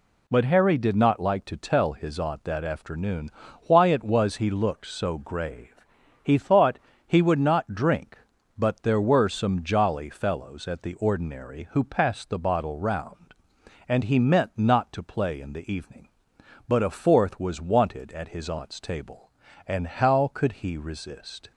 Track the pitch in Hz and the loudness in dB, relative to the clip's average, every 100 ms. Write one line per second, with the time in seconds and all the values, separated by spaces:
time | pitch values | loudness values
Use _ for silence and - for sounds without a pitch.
0 | _ _ _ 123 127 180 190 147 113 104 | _ _ _ 2 4 4 4 4 2 4
1 | 117 - 95 98 - 87 - 147 87 71 | 4 4 0 -2 -6 -12 0 0 0 -2
2 | 78 76 80 71 - 78 80 76 - 80 | -8 -6 -6 -6 -6 -6 -6 -8 -8 -6
3 | 101 87 78 - - - - 165 180 143 | -4 -4 -8 -14 -20 -20 4 4 6 2
4 | 110 113 107 - 107 98 107 - - - | 2 2 2 0 -2 0 -2 -2 -12 -6
5 | 95 78 69 87 80 64 - _ _ _ | -6 -6 -8 -6 -6 -10 -20 _ _ _
6 | _ _ - 143 - 196 143 - _ _ | _ _ 0 0 4 4 4 0 _ _
7 | _ 170 170 151 143 165 - 98 151 113 | _ 2 4 2 2 2 -2 -2 0 0
8 | - - _ _ _ - 110 - 113 110 | -4 -20 _ _ _ -2 -2 0 0 0
9 | 104 139 101 - 104 92 80 107 104 76 | 4 4 2 0 -2 -2 0 2 2 -2
10 | 73 - 104 80 - 73 - 85 87 - | -10 -4 -4 -4 -8 -12 -10 -8 -8 -2
11 | 107 98 82 67 64 80 - 143 131 - | -2 0 -4 -8 -12 -14 -4 -2 -2 -2
12 | 147 104 - 95 90 87 76 76 104 95 | -2 -2 -10 -4 -2 -2 -4 -6 -4 -4
13 | - - - - _ _ - - - 127 | -8 -18 -20 -20 _ _ -20 -20 -2 -2
14 | 107 135 123 175 117 - 110 123 - - | 2 2 4 2 2 0 4 4 2 -12
15 | 85 - 95 71 69 76 85 95 - - | -8 -4 -2 -4 -10 -12 -6 -8 -8 -20
16 | - _ _ _ - - - 120 101 - | -20 _ _ _ -20 -20 0 0 0 0
17 | 170 147 98 - 92 82 85 113 107 - | 4 4 4 -2 -6 -6 0 2 2 -4
18 | 65 82 82 87 80 80 67 - - 82 | -14 -12 -10 -8 -8 -8 -10 -14 -8 -8
19 | 65 - _ _ - - - 95 87 - | -10 -20 _ _ -20 -20 -8 -6 -6 0
20 | 131 135 139 - 139 - 92 80 76 78 | 2 4 0 -2 -4 -2 -8 -6 -8 -10
21 | - 67 - - - | -12 -16 -16 -20 -20